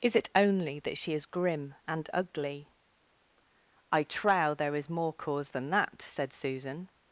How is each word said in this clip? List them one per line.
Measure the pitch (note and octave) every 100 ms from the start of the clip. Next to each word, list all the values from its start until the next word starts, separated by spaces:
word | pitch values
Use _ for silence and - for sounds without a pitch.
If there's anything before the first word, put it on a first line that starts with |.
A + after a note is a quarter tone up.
Is | A#3+
it | G#3+ -
only | F#3+ G3+ F#3+ D#3+ D3
that | - -
she | -
is | D#3 -
grim | F3+ F3+ D#3 C#3+ C#3+ -
and | D#3+ D#3
ugly?" | F3+ F3+ - C#3+ C#3+ D3 _ _ _ _ _ _ _ _ _ _ _ _
"I | D#3+
trow | D3+ - G#3 F#3+ D3+
there | D3+ D3 D3
is | D3
more | E3+ E3
cause | D#3 - C#3+ C#3+
than | C3 C3+
that," | G3 - -
said | - - C3+
Susan. | - C3+ C3 C3+ D3+ F#3 _ _